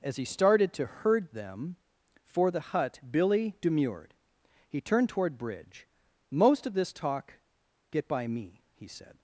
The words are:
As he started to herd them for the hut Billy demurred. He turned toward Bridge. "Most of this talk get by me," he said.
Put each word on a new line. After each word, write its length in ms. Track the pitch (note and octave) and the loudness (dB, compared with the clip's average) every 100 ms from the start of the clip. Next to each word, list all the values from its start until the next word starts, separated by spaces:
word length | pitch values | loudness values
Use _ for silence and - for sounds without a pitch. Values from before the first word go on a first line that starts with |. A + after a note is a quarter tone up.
As 140 | C#3 | -6
he 100 | C3 | -6
started 480 | B2+ - F#3+ G#3+ F#3+ | -8 2 4 6 4
to 120 | - | 0
herd 480 | C3 - A3 A3+ E3+ | -6 -2 2 2 0
them 440 | A2 G2 F#2+ D#3+ F3+ _ _ _ _ | -10 -10 -8 -10 -10 _ _ _ _
for 260 | _ - F#3 | _ 0 2
the 120 | E3+ | 0
hut 380 | - F#3 C3 - B2+ | -4 -2 -2 -6 -4
Billy 460 | C#3+ F#3 G#3 A3 - | 0 2 2 0 -2
demurred. 540 | F3 D#3 C3+ F2+ - _ _ _ _ _ _ | 0 2 0 -2 -14 _ _ _ _ _ _
He 120 | C#3+ | -10
turned 300 | - A3+ B3+ | 0 2 2
toward 280 | - F3+ B2 | 0 -2 -4
Bridge. 500 | A#2 F#2 - - _ _ _ _ _ | -8 -10 -14 -20 _ _ _ _ _
"Most 360 | C#3 A3+ D4 C4 | 4 4 4 -2
of 80 | |
this 200 | F#3+ F3+ | -4 -4
talk 460 | - D3 C#3 - - _ _ _ _ _ | -4 -6 -6 -10 -20 _ _ _ _ _
get 160 | D#3 - | -6 -2
by 200 | C3+ A#2+ | -4 -2
me," 360 | A#2 F#2+ G2 _ | -6 -8 -18 _
he 140 | _ G2 | _ -18
said. 300 | - - - | -16 -20 -20